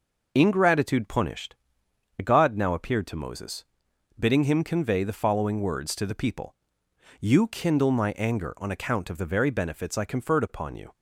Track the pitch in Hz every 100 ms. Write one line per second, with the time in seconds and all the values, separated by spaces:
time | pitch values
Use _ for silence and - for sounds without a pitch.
0 | _ _ _ 127 190 190 180 160 135 131
1 | 107 123 82 53 - _ _ _ _ _
2 | _ - 95 127 156 104 98 85 - 120
3 | 90 82 65 62 57 - _ _ _ _
4 | _ - 113 139 143 151 156 170 127 95
5 | 98 - 110 104 104 107 98 71 76 -
6 | 101 - 127 - - _ _ _ _ _
7 | - - 101 147 226 - 170 151 135 127
8 | 104 - 113 117 78 - 101 90 - 117
9 | - 85 87 95 143 110 85 76 87 -
10 | 104 127 - 156 117 - 76 57 - _